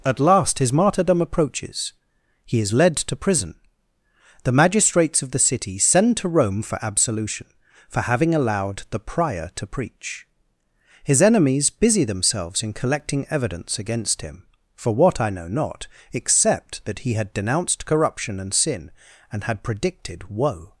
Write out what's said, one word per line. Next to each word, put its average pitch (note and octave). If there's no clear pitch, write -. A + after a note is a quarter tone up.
At C3
last E3+
his B2+
martyrdom F3+
approaches: -
he -
is G#2
led D#3
to -
prison. A2+
The B2+
magistrates F3
of C3+
the B2+
city G2
send A3
to -
Rome A2+
for -
absolution G#2+
for A#2+
having B2+
allowed G#2
the A2
Prior G2+
to G#2
preach. -
His C#3
enemies D#3
busy G#3+
themselves F#2
in G#2+
collecting C#3
evidence A2+
against A2+
him, D#2
for A2+
what E3+
I A2
know F2
not, A2+
except -
that G#2+
he A#2+
had G#2+
denounced B2+
corruption D3+
and F#2+
sin, F2
and G#2+
had A2+
predicted G2
woe. G2+